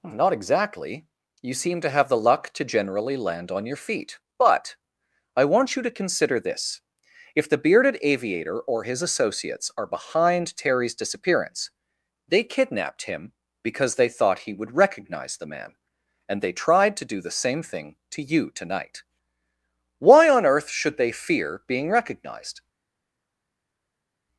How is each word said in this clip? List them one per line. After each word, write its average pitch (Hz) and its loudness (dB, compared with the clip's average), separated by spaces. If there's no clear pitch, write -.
"Not 165 0
exactly, 123 -4
you 127 -8
seem 175 -4
to 156 -2
have 143 2
the 127 4
luck 117 2
to 147 -6
generally 104 -2
land 90 -4
on 101 -4
your 139 -8
feet. - -8
But, - 4
I 135 6
want 226 2
you 254 -4
to 233 -4
consider 165 -2
this: - -6
if 147 0
the 147 2
bearded 233 4
aviator 110 -2
or 113 -4
his 127 -6
associates - -4
are 110 -6
behind 170 0
Terry's 127 0
disappearance, - -2
they 214 2
kidnapped 120 -2
him 85 -10
because 120 -2
they 123 4
thought 101 0
he 104 -8
would 110 -10
recognize 98 0
the 82 -14
man. 73 -14
And 101 -2
they 92 -2
tried 196 4
to - -10
do 101 -6
the - -10
same 131 -4
thing 78 -12
to 151 -10
you 147 -2
tonight." - -8
"Why 294 10
on 240 4
earth 143 2
should - -4
they 120 0
fear 92 -4
being 135 -4
recognized?" 123 -6